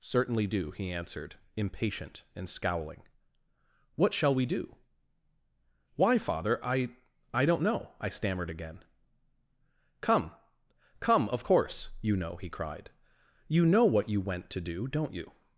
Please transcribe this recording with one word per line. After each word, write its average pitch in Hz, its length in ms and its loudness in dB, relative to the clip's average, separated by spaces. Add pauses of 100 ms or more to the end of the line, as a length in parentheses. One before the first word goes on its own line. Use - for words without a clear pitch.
"Certainly, 123 460 2
do," 92 240 0
he 92 200 -6
answered, 85 440 -8 (200)
impatient - 680 -4 (120)
and 92 140 -6
scowling. 82 540 -4 (920)
"What 185 180 2
shall 143 220 2
we 127 100 2
do?" 160 300 -4 (1200)
"Why, 226 220 4
Father, 90 480 0
I 127 300 -2 (380)
I 127 120 2
don't 165 160 4
know," 175 300 -2 (100)
I 107 80 -2
stammered 92 400 -2
again. 82 340 -10 (1160)
"Come, 113 320 2 (680)
come, 208 300 2
of 123 140 -2
course - 500 2 (100)
you 107 140 2
know!" 85 220 -2
he 82 120 -8
cried. 80 420 -8 (560)
"You 165 180 4
know 202 200 6
what 110 240 4
you 104 120 2
went 90 300 -4
to 92 100 -4
do, 85 260 -4
don't 151 260 -4
you?" - 200 -8 (240)